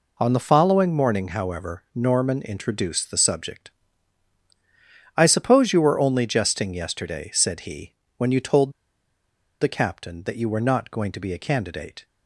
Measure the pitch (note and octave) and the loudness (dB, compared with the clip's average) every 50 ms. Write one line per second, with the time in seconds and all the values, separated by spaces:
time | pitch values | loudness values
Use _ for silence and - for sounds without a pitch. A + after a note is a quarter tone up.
0 | _ _ _ _ A#2 A#2+ B2 B2+ - - D3+ D3+ E3 F#3+ F#3+ G3 F#3+ F3+ E3 D3 | _ _ _ _ 2 2 2 0 4 6 6 6 6 6 4 4 4 2 2 2
1 | C#3 B2 G#2+ G2 F#2+ F2 E2 G#2+ F#2+ F#2 F2 E2 F#2 F2 E2+ - _ _ _ B2 | 2 2 2 0 -4 -4 -4 -4 -4 -4 -4 -6 -6 -8 -10 -10 _ _ _ -2
2 | A#2+ B2+ B2+ B2+ C3 C3 C3 C3+ - - G2+ F#2+ - A#2+ G#2+ - G#2 E2+ D#2 - | 0 2 2 2 0 0 -4 -4 -6 -8 -10 -6 -6 -6 -4 -4 -4 -4 -4 -6
3 | - - - - - - F2 D#2+ - - - - _ - _ _ _ _ _ _ | -8 -4 -2 0 0 0 0 -2 -8 -12 -14 -14 _ -20 _ _ _ _ _ _
4 | _ _ _ _ _ _ _ _ _ _ _ _ _ _ _ _ _ _ - - | _ _ _ _ _ _ _ _ _ _ _ _ _ _ _ _ _ _ -20 -20
5 | _ - _ - E3 D#3+ - - - - B3 C4+ C4 F#3+ - F3 D#3 D3 D3+ - | _ -8 _ 4 4 4 4 0 4 6 6 6 6 4 4 4 4 4 4 4
6 | C#3 C3+ C3 B2+ A#2+ A2 - A2+ G#2 - - - A2 F#2+ F2+ F2 E2+ D#2+ - - | 2 2 2 0 -2 2 0 0 0 0 -2 -2 -4 -4 -4 -6 -6 -6 -6 -8
7 | G2+ E2+ E2+ D2 D#2 E2+ - - - G2+ F2 - - - D#2 D2 - - _ _ | -8 -8 -8 -10 -10 -6 -2 -2 -2 -2 -2 -8 -10 -12 -12 -12 -14 -18 _ _
8 | _ _ _ _ B2 B2 C3 C3 - - - C#3+ C#3 C3+ - _ _ _ _ _ | _ _ _ _ -2 0 0 0 0 2 4 4 4 2 -2 _ _ _ _ _
9 | _ _ _ _ _ _ _ _ _ _ _ _ D3 C3+ - - B2+ F#2+ - _ | _ _ _ _ _ _ _ _ _ _ _ _ -4 -4 0 -2 -2 -2 -2 _
10 | - - F2 E2+ G2 A#2 G#2+ A2+ A#2 A2 G#2+ A2 A#2 C3 C3 A#2 A2+ - - A2+ | -16 -14 -14 -10 -10 -10 -6 -4 -4 -2 -2 0 0 0 0 0 -4 -6 -8 -6
11 | G#2+ G2+ - G2 G2 F#2+ F2+ E2 - - D3 B2+ G2 F2 D#2+ D#2 D#2 D#2+ _ - | -6 -6 -6 -8 -8 -8 -8 -6 -4 -2 -2 -2 -2 -6 -10 -10 -12 -12 _ -20
12 | - _ _ _ _ | -20 _ _ _ _